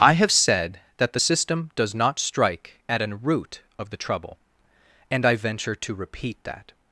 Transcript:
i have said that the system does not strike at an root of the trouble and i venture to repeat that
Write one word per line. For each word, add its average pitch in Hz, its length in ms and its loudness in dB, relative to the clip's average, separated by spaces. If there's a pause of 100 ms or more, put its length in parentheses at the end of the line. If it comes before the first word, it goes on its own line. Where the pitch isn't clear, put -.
i 143 100 8
have 196 180 4
said 92 500 2 (160)
that - 160 0
the 123 80 -2
system 165 560 -2
does 107 220 -2
not 117 240 0
strike - 580 -2 (100)
at 113 140 -2
an 104 180 -6
root 131 420 -4 (180)
of 104 100 -10
the 107 80 -12
trouble - 400 -6 (720)
and 127 160 0
i 120 100 6
venture 110 380 -4
to 104 220 -8
repeat 98 480 -10
that - 280 -14 (200)